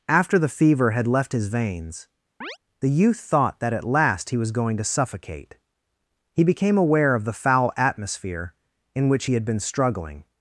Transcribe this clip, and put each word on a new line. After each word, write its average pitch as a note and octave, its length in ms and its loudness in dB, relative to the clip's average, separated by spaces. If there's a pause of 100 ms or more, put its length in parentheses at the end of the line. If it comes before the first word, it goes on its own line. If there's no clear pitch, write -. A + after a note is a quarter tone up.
After F3+ 300 2
the D#3 120 2
fever C3 420 4
had A#2 160 0
left C3 240 0
his A2 160 -2
veins, F#2+ 600 -6 (720)
the C#3 100 0
youth G3 280 2
thought - 420 0
that A#2 120 -2
at E2+ 120 -4
last B2 440 0
he B2 80 -2
was A2+ 140 -2
going A2+ 260 -2
to G#2+ 80 -4
suffocate. - 720 -6 (760)
He E3 100 2
became G3 340 2
aware D3+ 380 4
of G#2+ 100 -2
the A2 80 -4
foul C3 460 2
atmosphere G2 760 -4 (420)
in C3+ 140 0
which C3+ 160 0
he C3 100 0
had A2 120 0
been A2 140 -2
struggling. F2 640 -4 (160)